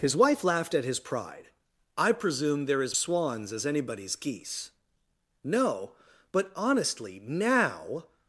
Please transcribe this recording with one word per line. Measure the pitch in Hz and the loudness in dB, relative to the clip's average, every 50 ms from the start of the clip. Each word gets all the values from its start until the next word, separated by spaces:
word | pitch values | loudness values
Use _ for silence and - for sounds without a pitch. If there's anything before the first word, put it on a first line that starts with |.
His | - 139 131 | 2 2 6
wife | 165 247 285 294 - - | 6 6 6 6 4 2
laughed | 185 170 170 160 - - | 2 2 2 0 0 0
at | 147 123 | 0 0
his | 127 123 - | 0 -4 -4
pride. | - - - 120 95 80 73 - - - _ _ _ _ _ _ _ _ _ | -4 -4 -6 -6 -6 -8 -12 -16 -20 -20 _ _ _ _ _ _ _ _ _
"I | - 160 214 | 2 2 2
presume | 226 226 - 185 147 127 151 147 147 143 143 | 2 2 2 0 0 2 0 0 2 0 2
they're | 135 139 135 | 2 2 2
as | 135 123 - | 2 0 0
swans | - - - 175 175 165 139 120 110 107 101 | -2 0 2 0 0 2 0 -2 -4 -6 -8
as | 110 110 120 | -8 -4 -2
anybody's | 147 147 151 131 120 113 98 98 95 - | 0 0 0 -2 -2 -6 -8 -6 -8 -8
geese." | - - 147 117 90 - - - - - - _ _ _ _ _ _ _ _ _ _ _ _ _ _ - | -6 -4 -6 -6 -6 -10 -10 -10 -10 -10 -12 _ _ _ _ _ _ _ _ _ _ _ _ _ _ -6
"No; | 131 185 247 262 196 120 95 98 - - _ - - - _ _ _ | -2 0 2 2 0 0 -2 -8 -12 -14 _ -20 -20 -20 _ _ _
but | - 185 196 196 - | -2 -2 -2 -2 -6
honestly, | - 202 254 277 240 151 - - - 117 101 92 98 | -4 0 2 2 2 2 0 -4 -6 -10 -12 -12 -12
now!" | 104 117 147 180 208 233 262 254 208 135 95 82 80 90 123 165 - _ _ _ _ | -8 -4 -2 0 2 4 4 4 4 2 0 -6 -8 -8 -8 -8 -8 _ _ _ _